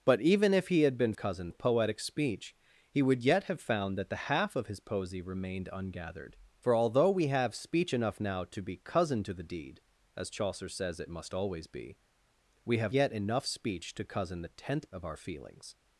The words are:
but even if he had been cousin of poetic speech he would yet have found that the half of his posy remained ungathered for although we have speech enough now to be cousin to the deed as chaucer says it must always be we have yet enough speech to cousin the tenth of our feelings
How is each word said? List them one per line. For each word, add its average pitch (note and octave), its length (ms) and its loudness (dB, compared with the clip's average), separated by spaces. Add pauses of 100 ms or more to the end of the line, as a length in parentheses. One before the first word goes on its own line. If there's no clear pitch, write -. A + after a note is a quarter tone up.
but B2+ 160 6
even G3 320 6
if F#3 160 2
he D#3 120 4
had C#3 160 4
been A#2 160 2
cousin F2+ 380 -4
of - 120 -10
poetic A2+ 400 2
speech - 560 -4 (360)
he C#3+ 120 2
would C3 220 4
yet F3 200 6
have E3+ 160 -4
found G2 360 0
that G2 120 -4
the - 200 -6
half F3+ 260 0
of B2 120 -2
his G#2 120 -8
posy F#2+ 420 -4
remained F#2 520 -6
ungathered F2 640 -10 (260)
for B2 140 4
although A#2 360 6
we F3 180 2
have B2+ 260 2
speech - 380 0
enough A2+ 280 0
now F#2+ 240 -2
to - 180 -10
be F2+ 140 -8
cousin D3 460 0
to G2 100 -6
the F2 100 -8
deed D#2 380 -12 (340)
as - 160 -8
chaucer F#2+ 380 -4
says F2 320 -6
it D2+ 80 -8
must F2+ 240 -10
always F#2 340 -4
be B1+ 300 -12 (680)
we A#2 140 2
have A2 160 -2
yet C3+ 220 2
enough G2+ 320 -2
speech - 500 -6
to G#2+ 80 -8
cousin F2+ 380 -4
the E2+ 80 -10
tenth - 420 -6
of F2 140 -10
our D#2 100 -6
feelings - 600 -12 (240)